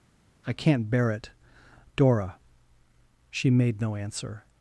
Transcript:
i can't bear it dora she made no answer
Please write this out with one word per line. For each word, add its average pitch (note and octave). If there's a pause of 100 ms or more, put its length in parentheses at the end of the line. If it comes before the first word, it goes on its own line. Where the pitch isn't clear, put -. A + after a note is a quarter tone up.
(460)
i B2
can't A#2
bear B2
it G#2+ (640)
dora A2+ (920)
she -
made B2
no A2
answer G2+ (160)